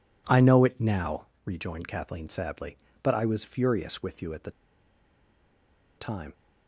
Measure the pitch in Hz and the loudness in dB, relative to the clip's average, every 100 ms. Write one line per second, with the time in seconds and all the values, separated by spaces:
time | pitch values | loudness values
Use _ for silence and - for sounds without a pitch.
0 | _ _ - 127 127 131 127 - 110 98 | _ _ 2 6 8 8 6 2 -2 0
1 | 80 76 - _ - 85 87 80 78 92 | -2 -8 -12 _ -10 -8 -8 -10 -10 -10
2 | 76 85 80 - 82 - 69 - _ _ | -10 -12 -6 -6 -6 -8 -12 -14 _ _
3 | 135 113 113 110 - - 127 110 - - | -2 0 -2 -2 -6 -2 -2 -2 -4 -8
4 | 92 - 85 78 - _ _ _ _ _ | -10 -10 -12 -10 -14 _ _ _ _ _
5 | _ _ _ _ _ _ _ _ _ _ | _ _ _ _ _ _ _ _ _ _
6 | - 101 73 - _ _ | -10 -8 -10 -16 _ _